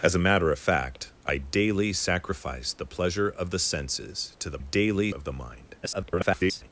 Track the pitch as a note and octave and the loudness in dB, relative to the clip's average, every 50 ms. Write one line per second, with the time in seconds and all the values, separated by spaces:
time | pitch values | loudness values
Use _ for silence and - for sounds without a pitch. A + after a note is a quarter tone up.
0 | - D#2+ F2+ F2+ F2 F#2+ G2+ F#2+ E2+ D#2+ D2 - - - F2+ C#2+ B1+ C2 C2 - | 4 4 4 6 4 6 4 6 4 2 2 2 2 2 2 2 0 -2 -6 -10
1 | - - - - - C#2+ D2 C#2+ C2+ C#2 - G2+ G#2 G#2+ G#2 F#2+ G#2 G#2+ F#2+ - | -14 -16 -16 -10 -4 -2 -2 -2 -2 0 2 2 2 4 2 2 2 0 0 0
2 | - - F2+ F2+ - - F#2 - - C2+ B1+ B1+ A#1+ - - - - - - - | 0 2 0 0 0 -4 -8 -6 -6 -8 -8 -4 -6 -6 -6 -6 -10 -8 -2 0
3 | F2 F2+ F2 G2+ G2+ G2+ - - F2+ F2 F#2 F2+ - - - D#2 C#2 C2 - - | 0 0 2 2 0 0 0 -2 -4 -2 0 0 0 0 0 -2 -2 -4 -6 -6
4 | G#1+ - - - - - - - - - C#2+ C2+ C#2 C#2 - G2+ G#2 G#2+ G2+ G2 | -6 -8 -8 -8 -8 -8 -8 -8 -8 -8 -6 -8 -8 0 2 4 4 4 4 2
5 | G#2 G#2+ - C#2 C#2 - C2 C2 B1 A#1+ A1+ - - - - - - - - G2 | 2 0 -2 -4 -6 -6 -6 -6 -10 -10 -14 -16 -18 -20 -16 -10 -8 -4 -4 -4
6 | - - - F#2 - - F#2+ - - F#2+ - - - - | -4 0 0 2 2 2 2 4 2 0 0 -2 -10 -16